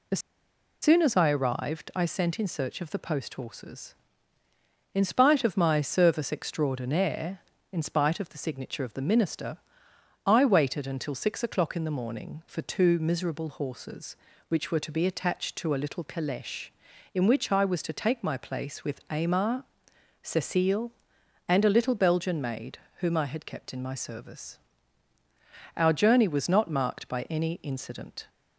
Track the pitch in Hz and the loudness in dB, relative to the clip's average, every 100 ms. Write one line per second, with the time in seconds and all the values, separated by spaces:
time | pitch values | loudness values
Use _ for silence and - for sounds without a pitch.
0 | _ 190 - _ _ _ _ _ - 339 | _ -6 -6 _ _ _ _ _ 6 6
1 | 311 190 156 143 127 123 131 160 - 185 | 6 4 4 4 0 0 -4 -6 -6 -2
2 | 175 - 170 165 208 - 131 - 165 180 | -2 0 -2 0 -4 -2 -4 -4 -6 -6
3 | - 147 - - 117 - - 143 - _ | -2 -4 -2 -8 -10 -10 -14 -14 -16 _
4 | _ _ _ _ _ _ _ _ _ 196 | _ _ _ _ _ _ _ _ _ -2
5 | 196 - 269 302 214 190 165 151 143 - | 0 6 6 6 2 4 4 4 2 6
6 | 175 160 143 139 - - 143 127 127 156 | 6 4 -4 -6 -6 -2 0 0 -2 0
7 | 185 - 165 196 _ _ _ 180 - 156 | 0 -2 -6 -8 _ _ _ -6 0 2
8 | 147 165 175 - - 135 127 - 127 - | 2 0 -6 -6 -6 -6 -8 -6 -6 -4
9 | 139 233 190 - 123 165 _ _ _ _ | 0 2 2 -2 -10 -10 _ _ _ _
10 | _ _ - 226 277 185 139 156 135 135 | _ _ 2 4 6 4 4 -2 -6 -6
11 | - 135 214 - 233 - 165 170 160 147 | -6 -2 -4 -2 -4 0 -2 -2 -4 -4
12 | 117 113 - 147 _ - - - 180 170 | -4 -8 -10 -14 _ -10 -6 2 4 4
13 | 160 170 175 151 160 - 135 123 - - | 0 0 -2 -4 -8 -4 -6 -6 -12 -14
14 | - - _ _ _ 160 - 160 - 156 | -14 -18 _ _ _ -2 0 -2 -2 -2
15 | 180 - 180 - - - 165 139 143 - | -2 0 -4 -2 -8 -4 -2 -2 -2 -6
16 | 160 175 147 123 - - - _ - - | -8 -6 -4 -6 -8 -12 -14 _ -20 -20
17 | - 185 190 277 - 196 196 180 - 160 | -8 0 2 2 2 0 2 0 -4 -2
18 | 214 - 165 131 - 127 139 - 151 - | -2 0 -2 -4 -4 -6 -6 -6 -6 -6
19 | _ 156 170 180 214 254 - _ _ _ | _ -2 0 0 0 -4 -8 _ _ _
20 | _ _ - 165 - 185 185 202 240 _ | _ _ -4 -4 0 0 2 0 -4 _
21 | _ _ _ _ - 180 208 208 233 233 | _ _ _ _ 0 4 6 4 2 2
22 | 180 175 185 165 123 117 123 - _ _ | 4 4 0 -2 -2 -4 -10 -14 _ _
23 | 175 165 143 151 - 127 - 131 131 131 | 0 0 -2 -6 -8 -12 -8 -8 -6 -6
24 | - 113 139 - - - _ _ _ _ | -8 -10 -12 -16 -16 -20 _ _ _ _
25 | _ _ _ _ _ - - - 160 156 | _ _ _ _ _ -20 -14 2 2 6
26 | 208 247 202 147 151 190 220 143 127 - | 6 6 4 2 2 2 2 0 0 -4
27 | - 127 - 156 160 170 151 135 - - | -6 -6 -4 -2 -2 -4 -6 -6 -8 -12
28 | - - - _ _ | -12 -14 -18 _ _